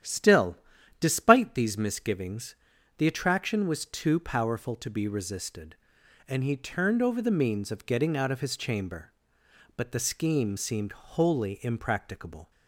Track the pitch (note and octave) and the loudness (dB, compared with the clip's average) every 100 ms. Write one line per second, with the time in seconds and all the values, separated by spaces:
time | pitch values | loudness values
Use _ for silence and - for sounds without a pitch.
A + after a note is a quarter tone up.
0 | - - G#3 F#3+ F#2 - _ - - _ | -8 2 8 8 6 -6 _ -20 -20 _
1 | D#3+ - - B3+ F#3+ - A2+ G2+ G#2+ - | 0 4 8 8 6 -2 -2 -2 -4 -4
2 | - F#2+ F#2 G#2+ - - _ _ _ - | -4 -4 -4 -8 -12 -18 _ _ _ -2
3 | D#3 - F#3 F#3 - G#3+ F#3+ D3+ - - | -2 0 0 0 0 -2 0 -2 -4 -4
4 | D#3 E3 - B2+ A2+ A#2 - A2+ B2 G#2+ | 0 0 0 0 0 -2 -4 -8 -6 -4
5 | G#2 G2+ F#2 F#2+ - E2 D#2+ - _ _ | -2 -4 -6 -8 -10 -12 -18 -20 _ _
6 | _ _ - C3 C3 C#3 - - F#3+ A#3 | _ _ -6 -4 -2 -4 -6 -2 0 2
7 | B3 A#3+ A3+ F3+ B2+ G#2 G2+ G#2+ - A#2+ | 0 0 0 2 2 0 -4 -10 -2 0
8 | D#3+ D3 C3+ C3 C#3+ - - G#2+ F#2+ E2+ | 0 0 -2 -2 -4 -6 -4 -4 -4 -10
9 | - _ _ _ _ - - - A#2+ A#2+ | -16 _ _ _ _ -20 -14 -8 -6 -2
10 | - - D#3+ D3+ G#2+ G2 - A2 G2+ - | -4 -2 0 2 0 -2 -4 -4 -4 -10
11 | - - E3+ D3 G2+ G2+ B2 A2+ - G#2+ | -8 2 2 2 -2 -4 -4 -4 -2 -4
12 | - F#2 E2+ D#2+ D#2+ _ | -4 -14 -12 -14 -18 _